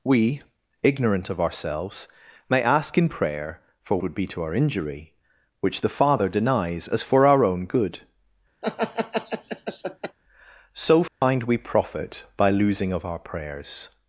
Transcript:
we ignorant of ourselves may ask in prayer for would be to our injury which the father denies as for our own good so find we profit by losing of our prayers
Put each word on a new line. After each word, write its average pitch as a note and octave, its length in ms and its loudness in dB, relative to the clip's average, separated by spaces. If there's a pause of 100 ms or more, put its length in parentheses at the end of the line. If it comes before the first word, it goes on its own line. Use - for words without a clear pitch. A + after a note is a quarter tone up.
we B2+ 380 2 (400)
ignorant A#2 480 0
of F2 100 -6
ourselves E2+ 680 -4 (420)
may C3 140 2
ask C#3 340 2
in E3+ 120 2
prayer D2+ 520 -4 (220)
for G2 200 -2
would F2 120 -4
be F#2 140 -4
to E2+ 160 -8
our D#2+ 100 -4
injury E2 600 -2 (460)
which - 220 0
the G#2+ 80 0
father C3+ 400 2
denies F#2+ 580 0
as - 140 0
for C3+ 240 4
our C#3 180 6
own F#2 220 0
good G2 360 -2 (2750)
so E3 300 4
find C3 400 0
we A#2+ 160 0
profit - 680 -2 (140)
by G2 100 4
losing G2+ 460 2
of E2+ 100 -4
our F2 140 -6
prayers D2 720 -8 (200)